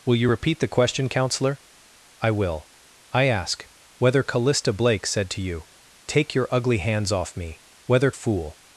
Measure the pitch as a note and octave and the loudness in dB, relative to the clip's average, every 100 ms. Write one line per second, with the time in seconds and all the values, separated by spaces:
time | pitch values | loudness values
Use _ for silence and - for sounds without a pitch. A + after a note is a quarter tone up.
0 | - A#2+ B2 A#2 D#3+ D#3+ A2 - B2 - | 2 2 4 2 0 0 0 2 2 0
1 | C3 B2+ B2+ - C3+ C#3 - - - - | -2 0 -2 0 -2 -4 -14 -20 -20 -20
2 | - - A2+ G#2 F#2 D#2 - - - - | -20 -4 -2 0 -2 -4 -10 -20 -20 -20
3 | - B2+ C3+ G#2+ E2+ - - - - - | -4 0 2 0 -2 -8 -10 -20 -20 0
4 | B2 C3+ - B2+ B2 C#3+ - G2+ A#2+ G#2 | 2 4 0 0 0 0 -2 0 2 2
5 | - G#2+ G2 - F#2 E2 - - - - | -2 -4 -4 -4 -6 -6 -12 -20 -20 -20
6 | - D3 D#3 C3 A#2+ B2+ B2 A2+ E2+ G#2+ | -2 -2 0 -2 0 0 0 0 0 -2
7 | G2+ G2 E2+ - E2+ D#2+ - - - B2+ | 0 -2 -4 -8 -12 -14 -20 -16 0 2
8 | C3+ - B2 G2 D2+ - - | 2 0 -2 -2 -4 -12 -20